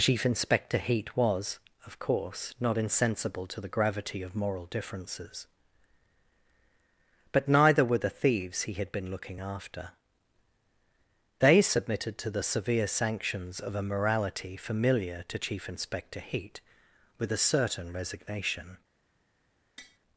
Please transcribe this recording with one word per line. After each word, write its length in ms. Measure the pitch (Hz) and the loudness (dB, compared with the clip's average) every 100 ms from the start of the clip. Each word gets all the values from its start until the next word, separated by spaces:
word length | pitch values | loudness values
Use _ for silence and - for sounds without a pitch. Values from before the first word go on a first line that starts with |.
Chief 240 | - 120 | 4 4
Inspector 540 | 127 117 - 120 - - | 2 0 2 0 2 -2
Heat 360 | - 117 107 | 2 0 0
was, 440 | - 117 95 101 - _ _ | 0 2 0 -4 -10 _ _
of 140 | - - | -20 -8
course, 560 | - 113 90 - - - | -2 0 -2 -8 -12 -2
not 160 | 120 | 0
insensible 720 | 110 107 - 120 107 104 92 | 0 0 2 2 2 -4 -4
to 160 | 92 - | -8 -8
the 80 | 95 | -4
gravity 540 | - 107 104 - 101 | 0 2 0 -6 -8
of 120 | 90 | -6
moral 300 | 104 101 92 | -4 -2 -4
differences. 800 | 85 113 - 98 87 - 87 - - _ _ _ _ _ _ _ _ _ _ _ _ _ _ _ _ _ _ | -6 -6 -6 -10 -10 -12 -10 -14 -16 _ _ _ _ _ _ _ _ _ _ _ _ _ _ _ _ _ _
But 160 | 139 139 | 0 6
neither 380 | 143 151 151 | 8 8 8
were 140 | 120 120 | 4 4
the 100 | 98 | 0
thieves 540 | - 139 110 90 - | 2 2 2 -2 -6
he 100 | - | -6
had 180 | 95 98 | -4 -4
been 200 | 101 92 | -4 -6
looking 300 | 92 - 92 | -8 -10 -8
after. 500 | 98 98 - - 82 _ _ _ _ _ _ _ _ _ _ _ _ _ _ _ | -8 -8 -10 -12 -12 _ _ _ _ _ _ _ _ _ _ _ _ _ _ _
They 200 | 135 180 | 8 8
submitted 580 | 196 - - 107 - 101 | 6 0 0 -4 -4 -6
to 100 | 110 | -4
the 120 | 101 | -2
severe 460 | - 117 104 117 104 | -2 -2 2 2 2
sanctions 720 | - 113 110 - 101 90 90 | 0 0 0 -4 -4 -6 -8
of 160 | 107 101 | -4 -4
a 60 | |
morality 720 | 101 101 104 110 98 - 95 95 | -2 0 2 2 0 -4 -10 -10
familiar 720 | - 110 123 123 90 87 - | -4 2 4 4 0 -6 -8
to 100 | 110 | -6
Chief 300 | - 101 - | -4 -6 -6
Inspector 520 | 90 - 92 - 92 | -8 -6 -6 -6 -12
Heat 420 | - 117 90 - _ _ _ _ _ _ | -6 -6 -6 -18 _ _ _ _ _ _
with 120 | 110 | -2
a 80 | 107 | 0
certain 540 | - 147 120 - 85 | 2 4 2 -2 -6
resignation. 840 | 90 90 - - 104 - - 87 92 _ _ _ _ _ _ _ _ _ - - _ _ | -6 -6 -8 -8 -4 -4 -6 -10 -20 _ _ _ _ _ _ _ _ _ -20 -20 _ _